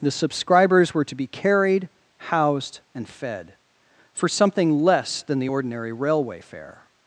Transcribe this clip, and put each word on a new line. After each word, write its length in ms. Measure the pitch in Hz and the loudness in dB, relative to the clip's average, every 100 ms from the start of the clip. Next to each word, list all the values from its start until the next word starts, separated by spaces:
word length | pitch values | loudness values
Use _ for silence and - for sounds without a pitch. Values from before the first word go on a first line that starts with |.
The 100 | 143 | -2
subscribers 800 | - 156 - - 180 190 185 175 | -2 -4 -4 4 4 6 4 4
were 120 | 165 | 0
to 100 | 139 | -4
be 120 | 131 131 | -6 -8
carried, 600 | - 196 202 190 190 185 _ _ _ | -2 0 2 2 0 -2 _ _ _
housed, 640 | - 165 147 143 - - _ | -4 0 0 0 -6 -18 _
and 120 | 127 104 | -14 -14
fed, 480 | - 131 101 85 _ _ _ _ _ _ | -10 -10 -10 -14 _ _ _ _ _ _
for 140 | - 175 | -4 -4
something 440 | - 202 202 165 | 4 2 4 2
less 500 | 147 170 165 113 - | 4 4 2 0 -10
than 180 | - 139 | -4 -4
the 100 | 131 | -2
ordinary 440 | 135 127 117 113 | -4 -4 -6 -8
railway 500 | 113 143 156 123 87 | -6 -2 -2 -2 -10
fare. 480 | - 85 73 - _ _ | -16 -18 -18 -20 _ _